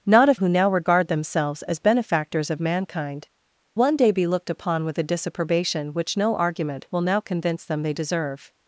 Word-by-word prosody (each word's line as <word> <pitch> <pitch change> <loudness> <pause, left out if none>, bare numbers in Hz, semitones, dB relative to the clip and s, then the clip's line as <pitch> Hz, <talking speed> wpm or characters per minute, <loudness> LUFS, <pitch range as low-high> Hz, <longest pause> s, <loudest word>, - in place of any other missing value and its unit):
Not 230 +7 +8
a 280 - +6
who 195 -5 0
now 180 +2 +4
regard 180 -1 +3
themselves 155 -2 -2
as 170 -3 -4
benefactors 165 -9 +1
of 160 - -3
mankind, 165 -4 -4 0.4
one 260 +7 +3
day 245 -6 +6
be 185 -3 0
looked 180 0 -2
upon 165 -1 -2
with 160 -2 -5
a 165 - +1
disapprobation 170 -1 -2
which 170 0 -2
no 215 +2 +1
argument 165 -5 -3
will 175 - -1
now 185 +4 +2
convince 175 -5 -3
them 155 -2 -3
they 155 -1 -2
deserve. 150 -3 -4
170 Hz, 185 wpm, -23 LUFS, 155-185 Hz, 0.4 s, Not